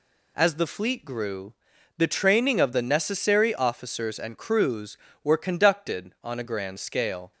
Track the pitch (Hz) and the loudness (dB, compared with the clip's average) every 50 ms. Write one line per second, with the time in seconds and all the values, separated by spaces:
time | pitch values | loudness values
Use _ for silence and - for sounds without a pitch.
0 | _ _ _ _ _ _ _ - 160 175 147 151 170 151 - - 208 240 262 - | _ _ _ _ _ _ _ 2 2 2 2 0 -2 -2 -2 -4 -2 -2 -4 -4
1 | - 135 127 113 107 101 98 95 95 107 - _ _ _ _ _ _ _ _ - | -8 -8 -4 -2 -2 -2 -4 -6 -8 -12 -16 _ _ _ _ _ _ _ _ 0
2 | 160 156 - - - 190 202 226 247 277 254 190 147 123 123 127 120 123 139 160 | 0 0 0 2 4 4 4 4 2 2 2 2 2 2 2 0 0 2 0 0
3 | - - 202 - - 208 202 208 220 233 - - 131 120 120 - - 120 - - | 0 -4 -6 -2 0 2 4 4 4 2 2 2 0 0 0 -2 -12 -10 -6 -4
4 | 117 110 107 - 92 113 113 - - - 220 220 190 139 117 107 107 107 - _ | -4 -6 -4 -6 -10 -10 -10 -12 -4 0 2 2 2 2 0 -4 -8 -12 -14 _
5 | - - _ _ _ 147 156 151 - 190 175 165 208 202 190 - _ - 101 92 | -20 -20 _ _ _ 2 2 2 2 -4 0 6 6 6 6 4 _ -6 -6 -6
6 | 90 90 _ _ - 120 120 120 120 117 113 107 98 95 95 98 - - - 131 | -6 -12 _ _ -8 -8 -6 -6 -6 -4 -4 -4 -4 -6 -8 -10 -12 -4 -2 -2
7 | 120 107 95 90 92 90 _ _ | -2 -2 -4 -6 -8 -12 _ _